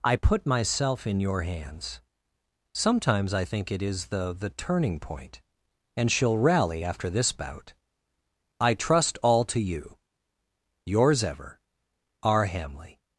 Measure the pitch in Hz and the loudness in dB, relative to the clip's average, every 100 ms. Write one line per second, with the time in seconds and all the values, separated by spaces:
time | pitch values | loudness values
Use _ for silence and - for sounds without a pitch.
0 | - 123 - 208 143 123 110 - 139 131 | 2 2 4 2 2 0 0 0 -2 -2
1 | 113 98 98 95 85 85 71 78 - - | -2 0 0 0 -2 -6 -10 -12 -12 -14
2 | _ _ _ _ _ _ _ - 214 240 | _ _ _ _ _ _ _ -2 2 2
3 | - 104 98 95 92 107 95 95 101 92 | 2 2 0 -2 -2 -4 -4 -4 -2 -4
4 | - 101 90 90 101 - - 180 135 80 | -4 -4 -4 -6 -8 -8 -2 0 0 -2
5 | - 73 - - _ _ _ _ _ - | -8 -12 -12 -20 _ _ _ _ _ -2
6 | 120 - 123 110 135 175 90 80 85 - | 0 2 2 4 4 4 2 -2 -6 -4
7 | 92 98 127 - 71 90 - _ _ _ | -2 0 -2 -4 -10 -12 -18 _ _ _
8 | _ _ _ _ _ _ 120 113 - 165 | _ _ _ _ _ _ 0 2 2 2
9 | 160 - 120 117 117 120 98 80 - - | 2 0 4 4 2 -2 -2 -4 -8 -20
10 | _ _ _ _ _ _ _ _ - 104 | _ _ _ _ _ _ _ _ -2 4
11 | 135 139 98 69 - - _ _ _ _ | 4 4 -2 -6 -14 -20 _ _ _ _
12 | _ _ 110 107 101 90 78 71 82 _ | _ _ 2 2 2 -4 -8 -12 -18 _
13 | _ | _